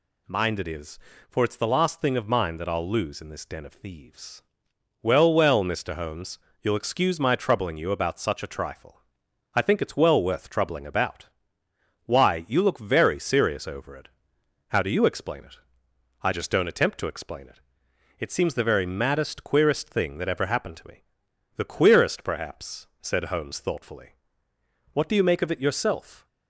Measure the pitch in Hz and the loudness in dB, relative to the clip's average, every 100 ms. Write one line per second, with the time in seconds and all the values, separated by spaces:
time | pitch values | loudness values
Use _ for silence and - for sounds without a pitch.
0 | _ _ - 98 110 104 85 76 73 - | _ _ -6 -2 0 -2 -6 -8 -12 -20
1 | - - _ - 120 - 113 131 160 - | -20 -20 _ 0 0 0 0 2 2 0
2 | 143 127 104 120 90 82 85 82 87 110 | -2 -2 0 0 0 -4 -4 -2 -2 -2
3 | 78 71 78 76 - 82 71 - 101 82 | -4 -10 -14 -14 -12 -12 -12 -14 -16 -16
4 | 64 - - - _ _ _ _ _ _ | -20 -20 -18 -20 _ _ _ _ _ _
5 | 113 131 165 160 151 120 90 82 - 82 | 2 6 6 6 6 4 2 -4 -6 -6
6 | 82 78 92 - _ _ 107 104 - - | -6 -8 -12 -14 _ _ -2 -2 -4 -2
7 | 180 165 131 123 - 113 90 80 85 95 | -2 0 0 0 2 0 0 -4 -4 -2
8 | 87 - - 101 101 - 80 - - _ | -2 -2 -4 -4 -6 -6 -8 -8 -20 _
9 | _ _ _ _ _ 123 - 208 - - | _ _ _ _ _ -2 0 0 0 2
10 | 165 139 90 90 - - 95 73 71 92 | 4 4 2 -4 -4 -4 -2 -4 -4 -2
11 | 123 - - _ _ _ _ _ _ _ | -2 -6 -20 _ _ _ _ _ _ _
12 | - 123 117 82 85 135 202 - 104 143 | 0 4 4 2 -2 2 2 -2 0 4
13 | 135 73 - 139 98 71 - 69 - 67 | 4 2 0 2 2 -2 -8 -12 -14 -20
14 | - _ _ _ _ _ _ 104 95 143 | -20 _ _ _ _ _ _ -2 0 2
15 | 220 - - 71 73 - _ _ _ _ | 0 0 -10 -12 -16 -20 _ _ _ _
16 | _ _ 95 90 - 98 87 - 175 - | _ _ -2 -2 -2 -2 -2 -2 -2 -2
17 | 85 - - 80 67 _ _ _ _ _ | -8 -8 -14 -14 -14 _ _ _ _ _
18 | _ _ 117 - 175 127 113 104 90 92 | _ _ -6 0 0 0 2 2 2 -2
19 | 123 147 147 - - 143 151 135 - 117 | 0 0 -4 -8 0 2 2 0 -4 -4
20 | 78 73 90 92 98 120 - 82 - - | -4 -4 -4 -2 -2 -2 -4 -16 -18 -20
21 | _ _ _ _ _ - - - 175 214 | _ _ _ _ _ -8 -8 4 6 8
22 | 92 - - 85 76 - - - - _ | 4 -2 -6 -6 -6 -10 -16 -16 -18 _
23 | - 92 85 90 71 - - 78 - 71 | -4 -4 -2 -6 -6 -8 -6 -8 -10 -18
24 | 64 _ _ _ _ _ _ _ _ 139 | -18 _ _ _ _ _ _ _ _ -4
25 | 160 208 180 175 160 160 143 - 220 160 | 0 2 4 2 0 0 -2 0 -2 -2
26 | - - _ _ | -8 -20 _ _